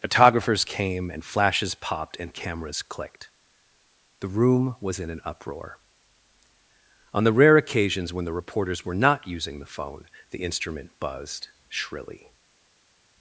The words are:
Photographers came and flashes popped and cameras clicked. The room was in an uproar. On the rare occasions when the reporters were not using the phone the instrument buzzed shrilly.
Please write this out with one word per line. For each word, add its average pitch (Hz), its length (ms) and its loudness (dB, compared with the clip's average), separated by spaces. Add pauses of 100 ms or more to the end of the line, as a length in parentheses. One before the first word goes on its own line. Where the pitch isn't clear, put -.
Photographers 120 640 4
came 92 460 -4
and 78 120 -10
flashes 98 520 2
popped - 440 -6
and 87 140 -10
cameras 82 480 -8
clicked. - 480 -12 (920)
The 101 80 -6
room 123 540 2
was 95 180 -4
in 82 120 -6
an 82 120 -10
uproar. - 560 -10 (1300)
On 104 100 2
the 113 100 6
rare 147 220 10
occasions 101 560 2
when 87 140 -4
the 82 80 -4
reporters 90 500 -4
were 90 120 -6
not 131 320 2
using 80 320 -8
the 69 120 -16
phone 71 360 -12 (240)
the - 120 -8
instrument 87 580 -6
buzzed - 500 -8 (180)
shrilly. - 640 -12 (880)